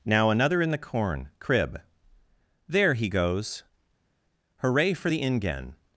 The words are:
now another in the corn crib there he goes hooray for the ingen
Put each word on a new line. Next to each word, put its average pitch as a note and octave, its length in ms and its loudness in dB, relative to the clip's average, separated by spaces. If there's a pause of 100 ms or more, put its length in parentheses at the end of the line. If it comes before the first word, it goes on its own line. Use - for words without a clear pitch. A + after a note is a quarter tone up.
now A2 260 4
another C#3+ 320 2
in E3 100 0
the D3+ 60 -2
corn F#2 600 -4
crib F#2 420 0 (840)
there F#3 260 2
he A2+ 160 -2
goes F2+ 540 -2 (960)
hooray D3 360 2
for E3 160 -4
the D#3+ 140 0
ingen F#2+ 540 -2 (220)